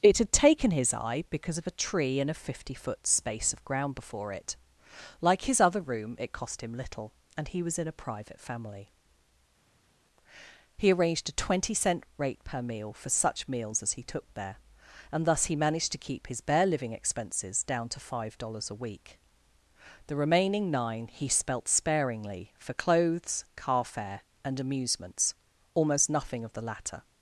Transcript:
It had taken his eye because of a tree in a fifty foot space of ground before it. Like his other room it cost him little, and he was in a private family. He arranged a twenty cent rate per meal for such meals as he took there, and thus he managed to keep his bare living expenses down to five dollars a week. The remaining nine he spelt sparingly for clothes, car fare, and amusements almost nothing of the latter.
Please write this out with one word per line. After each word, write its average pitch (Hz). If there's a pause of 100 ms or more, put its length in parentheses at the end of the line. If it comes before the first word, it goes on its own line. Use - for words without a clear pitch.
It 202
had 220
taken 294
his 151
eye 117
because 160
of -
a 180
tree 139
in 139
a 156
fifty -
foot -
space -
of -
ground 139
before 104
it. - (680)
Like 180
his 247
other 185
room 120
it -
cost -
him 113
little, 117 (240)
and 156
he 180
was 170
in 165
a -
private 107
family. 104 (1900)
He 196
arranged 170
a 156
twenty 190
cent 175 (160)
rate 139
per 131
meal 110
for -
such -
meals 113
as -
he 127
took - (100)
there, 98 (520)
and 156
thus 160
he 170
managed 151
to -
keep -
his 123
bare 165
living 131
expenses -
down 120
to -
five 113
dollars 110
a 104
week. 110 (880)
The 147
remaining 185
nine 117
he 139
spelt -
sparingly 110
for -
clothes, 170 (100)
car 127
fare, 98 (240)
and 135
amusements 131 (400)
almost 151
nothing 135
of 113
the 113
latter. - (180)